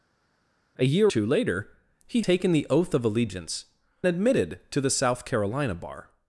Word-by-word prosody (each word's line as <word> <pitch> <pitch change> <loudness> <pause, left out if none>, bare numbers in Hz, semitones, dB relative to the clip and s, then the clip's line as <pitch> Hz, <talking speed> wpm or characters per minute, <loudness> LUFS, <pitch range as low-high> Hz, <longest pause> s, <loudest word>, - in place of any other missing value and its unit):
A - - +2
year 185 +11 +5
two 110 - +2
later, 235 - -1 0.3
he 240 -3 0
taken 185 -1 +2
the 150 -4 +2
oath 175 +2 +2
of 120 - +1
allegiance, 105 -7 -2 0.4
admitted 195 +9 +1
to 145 - 0
the 135 -1 0
South 125 -2 +1
Carolina 105 - -2
bar. 85 - -14
140 Hz, 155 wpm, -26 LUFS, 115-180 Hz, 0.4 s, year